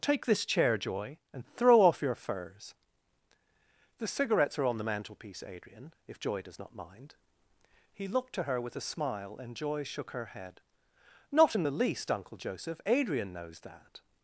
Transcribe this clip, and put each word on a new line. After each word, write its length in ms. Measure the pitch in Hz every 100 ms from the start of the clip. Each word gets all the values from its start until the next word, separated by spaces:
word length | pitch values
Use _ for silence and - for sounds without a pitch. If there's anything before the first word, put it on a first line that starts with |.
Take 240 | - 285
this 200 | - 214
chair, 320 | - - 139 110
Joy, 400 | 113 98 107 151 _
and 140 | 135
throw 360 | - - 247 233
off 200 | 185 -
your 140 | 139
furs! 580 | 117 - 98 87 98 - - _ _ _ _ _ _ _ _ _ _ _ _
The 80 | 220
cigarettes 500 | - 262 208 143 -
are 80 |
on 140 | 131 113
the 40 |
mantelpiece, 600 | 110 104 104 104 104 92
Adrian, 500 | - 90 - 113 151 _ -
if 120 | 110
Joy 220 | 131 101
does 160 | 92 87
not 160 | 101
mind." 420 | 110 85 98 139 - _ _ _ _ _ _ _
He 140 | - 196
looked 260 | 247 247
to 100 | -
her 160 | 143 127
with 160 | 120
a 60 | 127
smile 560 | - - 143 104 98 104
and 180 | 120
Joy 280 | 117 151 147
shook 280 | 139 - -
her 140 | 131
head. 360 | 110 113 92 - _ _ _ _ _ - _
"Not 240 | 294 320
in 120 | 208
the 80 | 156
least, 400 | 143 240 - -
Uncle 260 | 107 - 101
Joseph! 420 | 113 92 - 160
Adrian 460 | - 269 240 135 101
knows 300 | 87 85 82
that!" 400 | - 78 - - _ _